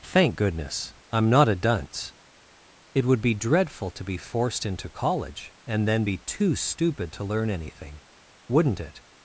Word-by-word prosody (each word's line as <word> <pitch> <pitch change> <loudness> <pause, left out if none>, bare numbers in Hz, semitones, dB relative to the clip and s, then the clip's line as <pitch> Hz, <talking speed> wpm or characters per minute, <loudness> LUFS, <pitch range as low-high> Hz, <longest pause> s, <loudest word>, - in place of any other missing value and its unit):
Thank 185 -3 +4
goodness, 80 -8 -2 0.2
I'm 110 -1 +3
not 140 +5 +8
a 105 - +3
dunce. 115 +3 -1 0.8
It 135 -2 +2
would 130 -3 +4
be 120 0 +3
dreadful 115 - 0
to 95 - -11
be 95 -1 -5
forced 120 +3 -2
into 95 -4 -6
college - - -4
and 110 -1 0
then 110 0 +2
be 100 -4 -2
too 195 - 0
stupid 160 - -1
to 100 - -8
learn 110 +2 -1
anything, 75 -5 -9 0.5
wouldn't - - +3
it?" - - -12
110 Hz, 160 wpm, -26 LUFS, 95-125 Hz, 0.8 s, not